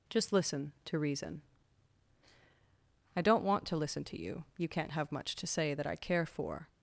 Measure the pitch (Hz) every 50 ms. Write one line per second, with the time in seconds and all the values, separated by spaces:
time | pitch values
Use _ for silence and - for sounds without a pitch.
0 | _ _ - 226 214 - 202 190 170 - - 139 139 147 - _ _ - - 156
1 | 151 147 143 139 - 80 - 147 - - _ _ _ _ _ _ _ _ _ _
2 | _ _ - _ - - - - - - - _ _ _ _ _ _ _ _ _
3 | _ _ - 180 170 214 226 - - 196 202 - - - 175 160 - - - -
4 | - - - - 82 87 - - 156 - _ - 175 160 - 175 156 - 143 156
5 | 147 - 151 131 - - - - - 160 - - 160 147 143 151 - - - -
6 | - - 180 170 165 - - - 147 - - - 165 - _ _